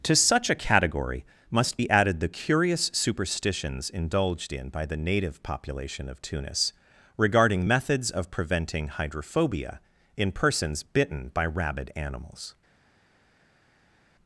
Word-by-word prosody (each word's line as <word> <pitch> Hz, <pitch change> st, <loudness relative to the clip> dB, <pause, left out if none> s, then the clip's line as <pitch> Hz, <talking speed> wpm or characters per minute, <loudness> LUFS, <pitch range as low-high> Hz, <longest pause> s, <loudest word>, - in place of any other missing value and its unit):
To 160 Hz, -, +4 dB
such 240 Hz, +10 st, +7 dB
a -, -, +4 dB
category 70 Hz, -, +1 dB, 0.3 s
must 115 Hz, +2 st, +2 dB
be 120 Hz, -2 st, -2 dB
added 100 Hz, -5 st, +5 dB
the 85 Hz, -, 0 dB
curious 170 Hz, +2 st, +2 dB
superstitions 65 Hz, -1 st, -1 dB
indulged 85 Hz, -1 st, -2 dB
in 65 Hz, -1 st, -8 dB
by 75 Hz, +3 st, -5 dB
the 80 Hz, +1 st, -6 dB
native 90 Hz, 0 st, -2 dB
population 70 Hz, 0 st, -8 dB
of 65 Hz, -, -14 dB
Tunis 70 Hz, -3 st, -1 dB, 0.4 s
regarding 110 Hz, -3 st, +4 dB
methods 130 Hz, +1 st, +2 dB
of 90 Hz, -1 st, -5 dB
preventing 85 Hz, -4 st, -3 dB
hydrophobia 75 Hz, -, -3 dB, 0.3 s
in 100 Hz, -3 st, -1 dB
persons 75 Hz, -2 st, +1 dB
bitten 75 Hz, -, -1 dB
by 85 Hz, 0 st, 0 dB
rabid 75 Hz, -6 st, -4 dB
animals. 70 Hz, -5 st, -10 dB
85 Hz, 120 wpm, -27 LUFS, 75-115 Hz, 0.4 s, such